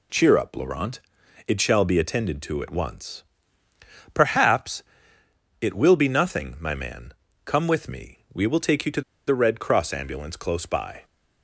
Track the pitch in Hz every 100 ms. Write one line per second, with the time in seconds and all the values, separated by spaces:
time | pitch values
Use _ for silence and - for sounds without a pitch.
0 | _ - 160 87 - - 64 69 104 -
1 | _ _ _ - - 104 - 110 92 87
2 | 80 120 104 71 - 73 67 82 71 50
3 | - - _ _ _ _ _ _ - -
4 | - - 143 254 113 117 - - _ _
5 | _ _ _ _ _ _ 110 95 156 170
6 | 139 131 180 - 67 65 80 69 62 -
7 | 62 - _ _ - 147 165 165 - 65
8 | - - _ - 107 160 - 147 151 147
9 | - _ - 131 117 113 - 113 82 69
10 | 69 67 73 - - 85 - 76 50 -
11 | _ _ _ _